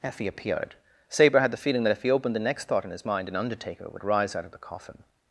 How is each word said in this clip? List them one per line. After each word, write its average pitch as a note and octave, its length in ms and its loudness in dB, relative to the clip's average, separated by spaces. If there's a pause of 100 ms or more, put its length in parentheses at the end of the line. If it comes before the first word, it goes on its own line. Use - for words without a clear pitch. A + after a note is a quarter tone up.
Effie B2 220 -6
appeared. F#2 480 -4 (360)
Sabre C#3+ 320 8
had C3 100 2
the A#2 120 -10
feeling B2+ 200 0
that G#2+ 80 4
if G2+ 100 0
he B2+ 80 0
opened C3 260 2
the A2 40 -2
next A2+ 280 -4
thought G#2 160 0
in G2 60 -12
his F2 160 -12
mind, F#2+ 240 -4
an F#2 60 -10
undertaker G#2 520 -6
would - 160 -12
rise G2+ 320 0
out E2+ 100 -4
of E2+ 100 -18
a - 60 -20
coffin. - 420 -16 (280)